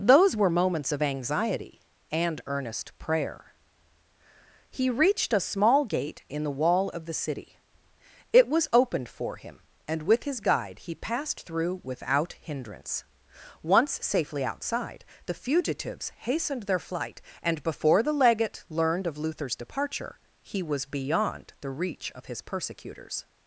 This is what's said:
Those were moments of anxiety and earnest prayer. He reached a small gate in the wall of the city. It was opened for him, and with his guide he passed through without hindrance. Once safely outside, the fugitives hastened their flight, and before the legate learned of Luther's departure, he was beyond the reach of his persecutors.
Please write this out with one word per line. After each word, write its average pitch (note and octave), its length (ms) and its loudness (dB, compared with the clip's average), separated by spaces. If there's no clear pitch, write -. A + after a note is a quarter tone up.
Those C#4 320 8
were G#3 140 4
moments F3 440 0
of C#3+ 100 0
anxiety C#3 800 -2
and E3 360 -2
earnest C3+ 520 -6
prayer. C3+ 540 -4
He C4 180 0
reached D4 460 2
a G3+ 60 4
small A#3 440 2
gate D3+ 460 -4
in D3+ 120 -4
the C#3+ 160 -2
wall F3+ 300 2
of E3 160 -6
the E3 80 -8
city. - 460 -6
It A#3 160 10
was D#4 240 0
opened G#3 380 2
for G#2+ 260 -6
him, D2+ 240 -16
and D#3 180 -2
with G#3+ 200 4
his C4 160 -6
guide B2+ 380 0
he - 160 -10
passed - 480 -6
through E3 420 -2
without C3 480 -2
hindrance. A2+ 720 -10
Once G#3 400 2
safely D3 400 -2
outside, C3+ 640 -6
the F3 80 -4
fugitives G3 760 -2
hastened C4 540 -4
their F#3 220 -2
flight, C#3 340 -6
and E3 220 -2
before E3 400 4
the D4+ 100 0
legate A#3 560 2
learned E3 380 0
of D3 100 -4
Luther's D3+ 380 -4
departure, - 640 -6
he G3 180 -4
was D3 240 -2
beyond C#3+ 760 -2
the C#3 120 -6
reach D#3+ 400 -6
of - 140 -18
his A#2+ 140 -8
persecutors. - 880 -10